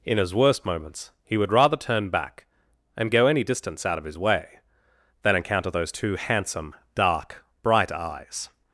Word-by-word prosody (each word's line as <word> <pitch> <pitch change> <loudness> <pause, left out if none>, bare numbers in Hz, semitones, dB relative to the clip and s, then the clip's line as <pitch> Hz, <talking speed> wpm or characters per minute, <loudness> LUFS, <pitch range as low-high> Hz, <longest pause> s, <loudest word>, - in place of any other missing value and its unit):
In 115 - 0
his 95 -3 0
worst 135 +5 +4
moments, 80 -4 -7
he 110 - -2
would 105 -1 0
rather 150 +7 +6
turn 110 -8 -2
back, - - -4 0.5
and 115 -1 -2
go 120 +1 +7
any 140 -2 +3
distance 125 +1 -5
out 85 - 0
of - - -17
his 75 +1 -11
way, - - +1 0.8
than 105 -2 +5
encounter 95 +1 -1
those 85 -2 -3
two 100 +3 -3
handsome, 95 -7 -3 0.2
dark, - - 0 0.2
bright 110 -4 +4
eyes. 85 -1 -8
100 Hz, 170 wpm, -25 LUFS, 85-115 Hz, 0.8 s, go